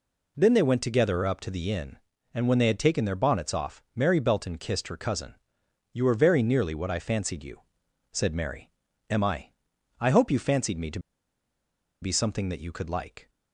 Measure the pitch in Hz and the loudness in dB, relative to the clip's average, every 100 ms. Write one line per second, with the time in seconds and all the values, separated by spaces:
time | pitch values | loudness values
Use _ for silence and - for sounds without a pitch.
0 | _ _ _ - 202 240 139 123 123 120 | _ _ _ 2 4 6 4 2 2 2
1 | 107 87 98 92 - 92 87 101 69 62 | 2 2 0 -4 -6 -6 -4 -4 -6 -14
2 | _ _ _ 120 120 123 117 107 151 165 | _ _ _ -2 2 4 4 4 2 2
3 | 104 95 131 107 78 87 71 - _ 113 | -2 0 0 0 -2 -6 -6 -12 _ -2
4 | 143 175 123 104 - 82 - 95 - 82 | 2 2 2 0 -2 -8 -6 -6 -6 -8
5 | - 98 58 - _ _ _ _ _ 120 | -6 -6 -8 -18 _ _ _ _ _ 0
6 | 127 110 156 165 113 131 87 76 90 87 | 0 4 6 6 4 2 0 -2 -4 -4
7 | - 110 95 82 71 60 _ _ _ _ | -2 -4 -4 -8 -12 -16 _ _ _ _
8 | _ - 98 80 76 - - _ _ _ | _ -2 -2 -2 -4 -8 -16 _ _ _
9 | _ 107 101 76 - _ _ _ _ _ | _ 0 0 -2 -10 _ _ _ _ _
10 | 123 175 269 127 - 139 - 85 80 82 | 2 4 4 -2 0 -2 -2 -6 -6 -8
11 | - _ _ _ _ _ _ _ _ _ | -12 _ _ _ _ _ _ _ _ _
12 | 95 - 113 101 95 82 85 - 82 85 | -4 -2 -2 -2 -4 -4 -8 -8 -6 -6
13 | 67 - _ _ _ | -8 -18 _ _ _